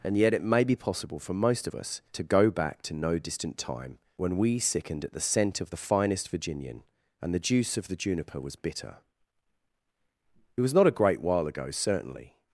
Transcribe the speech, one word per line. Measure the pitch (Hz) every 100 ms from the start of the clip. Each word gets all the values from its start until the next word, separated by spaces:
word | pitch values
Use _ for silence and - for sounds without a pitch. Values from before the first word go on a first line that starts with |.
And | 95 101
yet | 110
it | 107
may | 101 117
be | 127
possible | 127 - 90 - 78
for | -
most | 92 113 120 -
of | 58
us | - - _
to | -
go | 82 98 107
back | 85 78 -
to | -
no | 78 80 85
distant | - - 82 -
time | - 62 64 60 _ -
when | 90 90
we | 113 120
sickened | - - - 76
at | 71
the | -
scent | - 110 104 -
of | 92
the | 85
finest | - 101 101 95 -
Virginian | 87 85 73 65 57 _ _ _ _
and | 82
the | 87
juice | - 123 117 -
of | -
the | 92
juniper | 101 85 76 73
was | 69 -
bitter. | 82 - 53 - _ _ _ _ _ _ _ _ _ _ _ _ _ _ _ -
It |
was | 127
not | 165 185
a |
great | - 101 80
while | 80 90 76
ago | 73 65
certainly! | 69 - 95 - 64 62 _ _